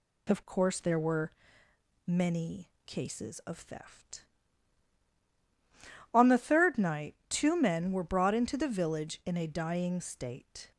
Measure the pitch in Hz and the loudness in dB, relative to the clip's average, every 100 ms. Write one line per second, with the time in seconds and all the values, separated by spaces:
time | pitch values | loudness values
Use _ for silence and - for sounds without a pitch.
0 | _ _ - 202 - - 185 - 175 165 | _ _ -2 -2 -2 0 0 0 -2 0
1 | 156 160 156 _ _ _ _ _ _ _ | 0 -2 -4 _ _ _ _ _ _ _
2 | - 175 180 170 165 - - _ - - | -4 0 0 -2 -6 -10 -14 _ -10 -8
3 | 131 - 110 - - - - - - - | -8 -8 -12 -12 -14 -14 -14 -16 -18 -20
4 | _ - _ _ _ _ _ _ _ _ | _ -20 _ _ _ _ _ _ _ _
5 | _ _ _ _ _ _ _ _ - - | _ _ _ _ _ _ _ _ -20 -20
6 | - 233 247 247 - 302 359 254 185 151 | 2 6 8 6 4 4 4 4 -2 -2
7 | - _ _ - 294 349 226 165 180 190 | -8 _ _ 0 2 4 2 2 -2 -2
8 | 165 185 185 220 240 262 302 190 160 156 | 0 2 2 2 0 -2 -2 0 -2 -2
9 | 156 - - 175 165 160 165 175 180 180 | -6 -8 -4 -4 -4 -4 -4 -2 -2 -4
10 | - - 127 120 _ - - | -8 -10 -10 -10 _ -20 -18